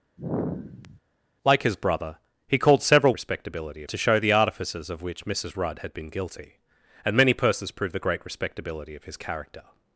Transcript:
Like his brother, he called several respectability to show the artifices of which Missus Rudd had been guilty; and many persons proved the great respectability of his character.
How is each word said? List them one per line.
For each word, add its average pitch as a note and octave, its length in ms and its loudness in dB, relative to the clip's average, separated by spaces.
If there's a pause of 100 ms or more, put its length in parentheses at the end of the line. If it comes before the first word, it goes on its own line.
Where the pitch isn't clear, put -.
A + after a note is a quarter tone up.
(1400)
Like C#3 200 4
his G#2+ 140 0
brother, D#2+ 400 -2 (300)
he C3+ 120 0
called D3 240 6
several C#3 320 6
respectability D#2+ 720 -8
to G#2 140 -8
show A2+ 200 4
the G#2 140 2
artifices F#2+ 580 0
of E2 140 -8
which F2+ 240 -8
Missus F2+ 280 -6
Rudd E2+ 240 -4
had F2+ 140 -12
been D#2 160 -10
guilty; F#2 440 -10 (500)
and G#2 120 0
many C3 180 6
persons G#2+ 360 0
proved F#2 240 -6
the F#2+ 60 -4
great F2 240 -2
respectability D#2+ 720 -8
of - 80 -18
his - 120 -12
character. - 460 -10 (340)